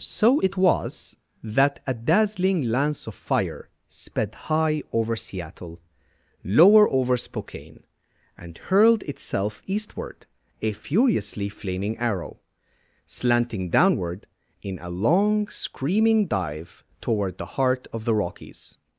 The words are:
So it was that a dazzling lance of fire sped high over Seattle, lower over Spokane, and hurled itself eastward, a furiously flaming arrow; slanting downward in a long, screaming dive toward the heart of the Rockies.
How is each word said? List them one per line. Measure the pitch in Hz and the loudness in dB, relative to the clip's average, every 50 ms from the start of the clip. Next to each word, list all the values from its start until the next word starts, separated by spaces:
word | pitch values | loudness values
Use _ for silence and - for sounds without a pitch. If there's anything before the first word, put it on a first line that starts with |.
So | - - - - 202 233 269 302 | -6 -4 -2 2 4 4 4 4
it | - 185 - | 0 -2 0
was | 185 185 180 110 78 87 120 - - - - - _ _ _ _ _ - | 2 4 4 4 2 -2 -6 -6 -6 -10 -10 -12 _ _ _ _ _ -10
that | 110 107 131 135 147 - - _ | -2 2 2 2 2 0 -4 _
a | - | -6
dazzling | 127 113 117 123 165 214 214 214 - - 180 190 196 175 | -6 -2 0 2 2 4 2 0 0 0 0 2 2 2
lance | 131 113 113 127 143 151 151 - - | 2 2 2 2 2 0 -2 -4 -6
of | - - | -8 -10
fire | - - - 135 120 101 85 78 71 - _ _ _ _ | -10 -2 0 0 2 2 0 -4 -8 -12 _ _ _ _
sped | _ - - - - _ 127 110 107 - - - - | _ -10 -10 -10 -4 _ -2 -2 -2 -4 -16 -4 -2
high | 156 160 160 156 156 151 - _ - | 0 2 2 2 0 -2 -4 _ -2
over | 117 113 110 117 | 0 0 0 -2
Seattle, | - - - - 92 82 80 - - 92 82 82 - _ _ _ _ _ _ _ _ _ _ _ _ | -4 -4 -6 -6 -6 -6 -8 -10 -10 -10 -10 -10 -12 _ _ _ _ _ _ _ _ _ _ _ _
lower | - 90 101 127 170 202 214 214 208 - | -4 2 6 6 8 8 8 6 6 4
over | - 131 127 123 127 123 | 2 0 2 2 2 0
Spokane, | - - - 113 101 - - 71 73 80 - - _ _ _ _ _ _ _ _ _ _ _ - | 0 -4 -6 -8 -6 -6 -10 -10 -10 -12 -16 -20 _ _ _ _ _ _ _ _ _ _ _ -12
and | 87 85 82 | -12 -12 -12
hurled | - - - 185 196 214 233 233 220 | -12 -4 0 4 6 6 6 4 2
itself | - - 135 - - - - 101 98 107 - - _ | -2 -6 -6 -6 -4 -2 -2 0 0 -2 -4 -6 _
eastward, | - 196 208 - - - - 80 65 - _ - _ _ _ _ _ _ _ | -4 -4 -4 -4 -4 -6 -8 -8 -8 -10 _ -20 _ _ _ _ _ _ _
a | - 110 | -4 -4
furiously | 104 - - - 139 202 269 262 165 107 101 - - 101 98 101 | -4 -4 -6 0 2 2 4 4 2 0 -2 -2 -4 -4 -4 -4
flaming | - - - 95 92 92 98 104 110 - | -4 -6 -4 -4 -2 -2 -2 -2 -2 0
arrow; | 123 117 104 92 80 - - _ _ _ _ _ _ _ _ _ _ _ _ _ _ | 0 0 0 -2 -4 -8 -10 _ _ _ _ _ _ _ _ _ _ _ _ _ _
slanting | - - - - 123 120 120 120 120 - 95 92 87 | -8 -6 -2 2 2 2 2 2 0 -2 -4 -2 0
downward | 82 123 165 196 160 107 90 85 90 104 - _ _ _ _ _ _ _ | 2 2 4 4 2 0 -2 -4 -4 -6 -10 _ _ _ _ _ _ _
in | - 101 95 76 | -8 -6 -6 -6
a | 85 87 | -6 -6
long, | 87 90 101 123 165 190 208 214 214 214 208 - | -4 0 2 2 4 4 2 2 0 0 -2 -4
screaming | - - - - - - 131 143 185 214 220 226 220 220 202 151 | -4 -6 -6 -6 -6 -4 -2 0 2 2 2 4 4 2 2 0
dive | 107 95 87 78 76 78 85 - - - _ _ _ _ | 0 -2 -2 -2 -6 -8 -8 -12 -16 -20 _ _ _ _
toward | - 131 113 104 101 95 90 | -2 0 0 0 0 -2 -2
the | - 101 - - - | -6 -8 -6 -2 0
heart | 131 127 131 127 - - | 2 2 2 0 -4 -8
of | - 113 110 | -8 -4 0
the | 117 110 | 0 2
Rockies. | 107 92 85 - - 87 85 90 - - - - _ _ _ _ | 2 0 -2 -4 -10 -14 -10 -10 -10 -10 -10 -12 _ _ _ _